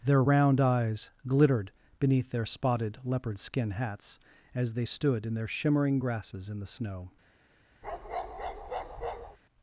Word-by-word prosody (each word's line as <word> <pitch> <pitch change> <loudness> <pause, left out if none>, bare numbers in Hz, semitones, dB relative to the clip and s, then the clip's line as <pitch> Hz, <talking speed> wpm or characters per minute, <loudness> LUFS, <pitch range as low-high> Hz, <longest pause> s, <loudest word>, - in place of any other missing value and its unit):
Their 135 0 +6
round 140 0 +6
eyes 120 -4 +2 0.2
glittered 130 -7 +5 0.3
beneath 135 -3 +3
their 120 -3 -2
spotted 120 -2 -1
leopard 125 -4 -3
skin 110 +2 -2
hats 100 -1 -6 0.4
as 125 -2 -1
they 120 -1 -1
stood 115 -1 0
in 115 - -3
their 110 0 -3
shimmering 145 0 +2
grasses 110 -6 -4
in 105 -1 -7
the 100 - -8
snow. 95 -3 -7
120 Hz, 125 wpm, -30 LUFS, 110-135 Hz, 0.4 s, Their